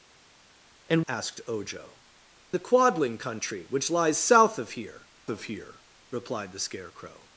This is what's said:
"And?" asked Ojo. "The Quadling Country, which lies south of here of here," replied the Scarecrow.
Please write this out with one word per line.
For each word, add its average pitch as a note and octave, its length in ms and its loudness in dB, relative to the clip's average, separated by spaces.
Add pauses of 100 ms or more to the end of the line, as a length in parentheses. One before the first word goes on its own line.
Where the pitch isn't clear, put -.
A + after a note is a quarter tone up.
(880)
"And?" E3 180 4
asked - 400 -6
Ojo. G#2 520 -8 (520)
"The F3 80 -2
Quadling F3 580 4
Country, G#2+ 520 -8
which C3+ 200 -2
lies E3 280 2
south A3+ 400 6
of A#2+ 140 -8
here - 360 -12 (200)
of A2 140 -6
here," - 380 -12 (280)
replied G#2+ 420 -8
the G2 60 -12
Scarecrow. F2+ 760 -10